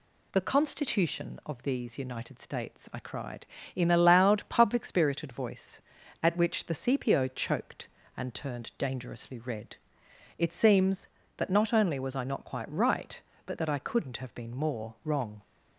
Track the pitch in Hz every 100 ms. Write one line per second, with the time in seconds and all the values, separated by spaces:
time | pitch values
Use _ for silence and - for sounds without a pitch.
0 | _ _ _ 190 - 277 302 - 277 -
1 | 170 - 127 - - 123 139 127 120 -
2 | 127 120 - 117 - 131 113 - - 113
3 | - 123 117 110 - - - - 170 175
4 | 175 180 190 208 - - 220 240 - 185
5 | 151 139 135 123 120 120 - - _ -
6 | - - 165 170 170 - - 160 - 277
7 | - 156 131 - - 143 - - - _
8 | _ - 127 - 139 120 117 _ 135 131
9 | 120 120 - 120 120 110 - - _ _
10 | _ - - - 170 - 220 196 190 190
11 | - _ _ - - 190 220 226 196 139
12 | 131 135 127 139 - 127 113 151 254 -
13 | - - _ _ - - 156 143 - 233
14 | 135 120 127 - 117 123 151 117 110 -
15 | 151 147 110 104 _ _ _